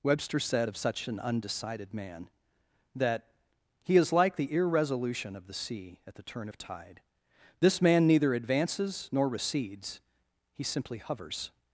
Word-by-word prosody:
Webster 145 +1 +1
said 115 -4 0
of 105 - -8
such 120 +2 -3
an 110 -4 -5
undecided 110 -2 -5
man 90 -5 -10 0.7
that 115 -3 -1 0.6
"he 185 - +4
is 165 -1 +6
like 180 +2 +5
the 145 -3 -3
irresolution 135 - 0
of 95 -1 -15
the 100 - -16
sea 95 -4 -8
at - - -17
the - - -18
turn 115 -3 -10
of 105 - -14
tide. - - -13 0.6
This 185 +1 +5
man 170 -2 +7
neither 150 -5 +6
advances 160 - -1
nor 135 0 +2
recedes; 105 -4 -4 0.5
he - - -9
simply - - -4
hovers." - - -7
125 Hz, 155 wpm, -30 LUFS, 105-160 Hz, 0.7 s, man